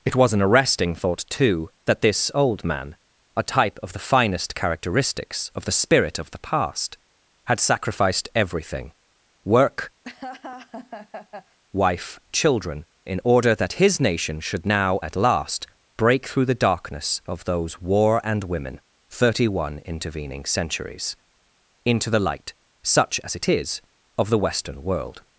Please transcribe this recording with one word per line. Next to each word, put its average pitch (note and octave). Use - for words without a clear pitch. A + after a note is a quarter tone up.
It C3
was B2
an G#2
arresting G2
thought F2
too, F2
that -
this -
old C3
man, D2
a A2+
type A#2
of G2+
the -
finest A2+
characteristics -
of -
the -
spirit G#2+
of -
the -
Past, -
had A#2+
sacrificed -
everything, D#2+
work, A#2
wife, F#2
children, F2+
in F#2
order A#2
that F#2+
his G3
nation E2+
should F2+
now G2
at D#2+
last G2
break B2
through C3
the B2
darkness -
of F2+
those E2+
WAR G#2+
AND G#2+
WOMEN D2+
thirty A2+
one D2
intervening D#2
centuries, -
into A#2
the G#2+
light, D#2
such -
as -
it -
is, G2
of G#2
the A2
Western D#2
world. D#2